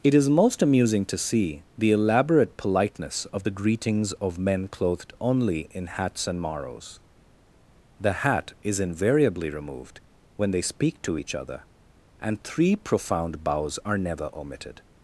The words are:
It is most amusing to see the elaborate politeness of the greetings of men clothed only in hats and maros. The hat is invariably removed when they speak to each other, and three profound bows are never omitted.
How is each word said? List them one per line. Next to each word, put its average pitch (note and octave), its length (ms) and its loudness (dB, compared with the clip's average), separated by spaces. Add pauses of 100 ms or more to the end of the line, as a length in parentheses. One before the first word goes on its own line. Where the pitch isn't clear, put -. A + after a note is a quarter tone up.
It C#3+ 120 6
is C#3+ 140 6
most F3+ 340 4
amusing A#2+ 420 4
to - 120 -6
see F2 460 -2 (140)
the A2 140 4
elaborate A#2 640 4
politeness F#2+ 680 -2
of G2 200 -8
the G2+ 80 -2
greetings G#2+ 640 0
of F2+ 260 -4
men F#2+ 300 0
clothed - 520 -2
only A#2 520 0
in F#2 140 -8
hats - 420 -6
and F2 120 -4
maros. C#2+ 600 -8 (960)
The G2+ 140 2
hat A#2 400 0 (100)
is G2+ 160 -2
invariably F#2 720 2
removed D2 480 -10 (380)
when G2+ 160 0
they F2+ 80 0
speak - 420 -4
to D#2+ 160 -4
each - 180 -8
other, C2 280 -10 (580)
and G#2+ 220 -4
three F#3 340 0
profound E2 680 -2
bows D2+ 420 -2
are G#2 120 -2
never D#2+ 360 -4
omitted. C#2 480 -14 (240)